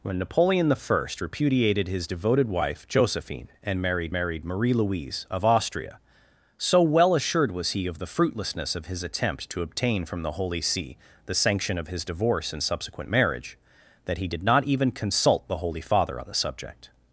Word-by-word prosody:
When 95 -2 -4
Napoleon 170 - +3
I - - -1
repudiated 115 -9 +1
his 90 -2 -4
devoted 115 +9 +1
wife, 90 -3 -3
Josephine, - - 0
and 95 -3 -3
married 90 -2 -1
married 85 -3 -3
Marie 100 +8 0
Louise, 100 - -1
of 95 +1 -5
Austria, 115 0 +1 0.6
so 180 - +5
well 170 +2 +6
assured 150 - +2
was 90 -1 -2
he 95 -3 -3
of 90 -3 -5
the - - -8
fruitlessness - - -1
of 85 -3 -8
his 90 0 -6
attempt 90 - -3
to 90 - -5
obtain 100 +3 -1
from 85 +2 -7
the 75 -2 -4
Holy 85 -1 -4
See 75 - -1 0.3
the - - -5
sanction 100 -1 +2
of 85 0 -6
his 90 -2 -5
divorce 100 +8 -1
and - - -4
subsequent - - -4
marriage - - +1 0.5
that - - -4
he 95 - -3
did 85 0 -6
not 120 +6 +5
even 135 -2 +2
consult 105 -5 +2
the 95 -2 -3
Holy 85 -2 -5
Father - - +1
on - - -13
the - - -15
subject. - - -4
95 Hz, 180 wpm, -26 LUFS, 85-120 Hz, 0.6 s, well